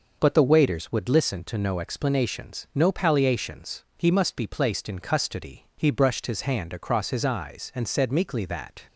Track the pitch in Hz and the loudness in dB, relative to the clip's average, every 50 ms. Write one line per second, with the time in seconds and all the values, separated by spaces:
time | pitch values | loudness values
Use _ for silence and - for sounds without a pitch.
0 | _ _ _ _ - 143 - - 139 131 156 160 147 110 87 82 - - - 110 | _ _ _ _ 2 4 6 6 6 8 8 6 6 4 2 -6 -6 -4 -4 -2
1 | 92 123 127 160 - - 101 87 82 - - 104 101 98 92 87 85 - - - | 0 4 2 2 2 2 -6 -8 -8 -6 -4 -2 0 0 0 -2 -4 -6 -6 -4
2 | - 139 139 139 127 - - - 117 - - - - _ _ 135 156 190 185 - | -2 0 2 2 0 -2 -4 -10 -12 -14 -16 -16 -16 _ _ 2 2 2 2 0
3 | - 170 151 143 135 131 123 107 - - - - 80 - - - _ _ _ _ | 0 2 4 4 4 2 2 0 -4 -10 -12 -14 -14 -14 -14 -14 _ _ _ _
4 | - 170 175 196 180 - - - 117 - - - 147 117 98 - - - 98 90 | 2 2 4 4 0 0 -2 -4 -6 -6 -2 -2 0 0 0 -4 -6 -8 -8 -8
5 | - - 156 147 - - - 92 - 139 123 - _ _ _ - - 151 120 - | -2 -2 -2 -2 0 -4 -6 -8 -10 -10 -16 -18 _ _ _ 0 0 0 4 4
6 | 135 131 120 - - - 113 - - 139 135 107 85 82 92 87 - - 127 110 | 2 2 2 -2 -6 -6 -6 -4 -4 -2 -2 -2 -4 -6 -8 -10 -4 -2 -2 -2
7 | 98 - 135 120 127 135 120 98 85 76 65 - - - _ 127 117 - - - | 0 -2 -4 -2 -2 -2 -2 -2 -6 -10 -12 -14 -16 -10 _ -6 -4 -2 0 -2
8 | 135 117 127 160 196 - - 120 98 82 87 80 62 - _ - - _ _ | 0 0 0 -2 -2 -2 -4 -4 -4 -4 -6 -8 -8 -12 _ -20 -20 _ _